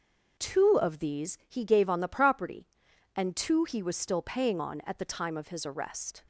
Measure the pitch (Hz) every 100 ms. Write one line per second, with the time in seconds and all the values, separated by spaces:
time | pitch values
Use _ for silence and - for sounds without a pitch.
0 | _ _ _ _ - 381 403 415 170 156
1 | 156 147 160 - _ 254 214 214 190 175
2 | 180 - 277 262 180 - _ _ _ _
3 | _ - 185 175 - 320 330 226 175 -
4 | - 175 - 247 254 180 143 147 - -
5 | 180 - 170 160 151 170 147 143 - -
6 | - -